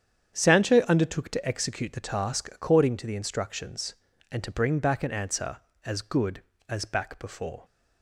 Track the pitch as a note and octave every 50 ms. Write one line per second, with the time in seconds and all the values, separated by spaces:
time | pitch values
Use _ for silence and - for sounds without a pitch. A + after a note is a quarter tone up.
0 | _ _ _ _ _ _ _ - - E3+ D#3+ F#3+ G3+ - - - - - E3+ E3
1 | D#3+ D#3 - D#3 - - - - - C3+ A#2+ - - - - - A#2 G#2+ - B2
2 | - - - G#2 G2 A2 B2+ - - - - - - - D#3+ D#3+ D3 C3 A#2+ A2
3 | - A#2 G#2+ G2+ G2+ - - A2+ F#2+ - - - - F#2+ - - - - - _
4 | _ _ _ _ _ _ - A#2 - - - - A#2 C3 D#3 D3+ C3 C#3 C#3 -
5 | - C3 - G#2+ G2 F#2 - - - - - - _ _ _ _ _ - G#2+ G2
6 | - _ - D3 A2 F#2+ F#2 - _ _ _ _ _ - A2+ G#2 G2+ - - G#2
7 | - - - - - - - - - E2 E2 - - _ _ _ _ _ _ _